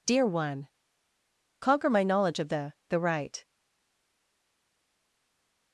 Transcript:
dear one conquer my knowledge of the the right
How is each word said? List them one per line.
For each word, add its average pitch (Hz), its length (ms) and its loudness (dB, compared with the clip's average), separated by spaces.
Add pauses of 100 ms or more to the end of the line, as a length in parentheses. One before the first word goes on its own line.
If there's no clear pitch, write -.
dear 254 180 4
one 151 420 -4 (920)
conquer 285 280 2
my 220 140 4
knowledge 190 380 0
of 151 100 -4
the 147 240 -4 (160)
the 175 100 0
right 160 460 -4 (2250)